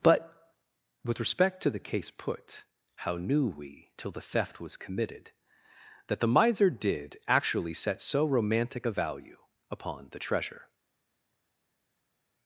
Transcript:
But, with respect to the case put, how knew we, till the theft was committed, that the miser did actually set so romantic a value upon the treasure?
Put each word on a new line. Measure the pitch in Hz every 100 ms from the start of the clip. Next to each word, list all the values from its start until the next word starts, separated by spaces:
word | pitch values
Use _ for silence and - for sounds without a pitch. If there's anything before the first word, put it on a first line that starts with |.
But, | 165 160 - - _ _ _ _ _ _
with | 120 117
respect | 117 - 185 185
to | 147
the | 107
case | - 104 -
put, | - - - - - _ _ _
how | - 90 87
knew | 92 147 123
we, | 73 71 71 - -
till | 101
the | -
theft | - 117 95 -
was | 82 -
committed, | - 95 98 73 - _ _ _ _ - - - -
that | 107
the | 113
miser | 131 233 208 196
did | 123 104 78 73 - -
actually | 131 - 110 82
set | 82 - 95
so | - 139
romantic | 151 131 107 110 120 123
a | 120
value | 101 80 71 69 - _ _ _
upon | - 87 71 71
the | -
treasure? | - 95 78 - - _ _ _ _ _ _ _ _ _ _ _ _ _ _ _ _ _